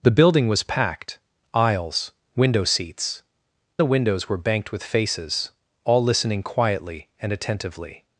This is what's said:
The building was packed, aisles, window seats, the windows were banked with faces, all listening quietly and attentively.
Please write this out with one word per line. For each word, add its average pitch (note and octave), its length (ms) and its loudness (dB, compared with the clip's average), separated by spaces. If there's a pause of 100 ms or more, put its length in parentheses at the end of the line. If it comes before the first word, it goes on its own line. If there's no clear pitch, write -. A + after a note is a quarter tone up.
The A2 140 6
building D#3 300 6
was G#2+ 160 0
packed, - 560 -6 (340)
aisles, G2+ 580 0 (240)
window A#2+ 280 2
seats, - 580 -6 (560)
the E3+ 80 2
windows B2 420 0
were G2+ 100 -2
banked G#2+ 360 -2
with G2+ 100 -8
faces, - 720 -4 (320)
all A#2+ 180 4
listening A#2 400 0
quietly F2+ 640 -2 (140)
and G#2 100 -4
attentively. F#2 720 -8 (160)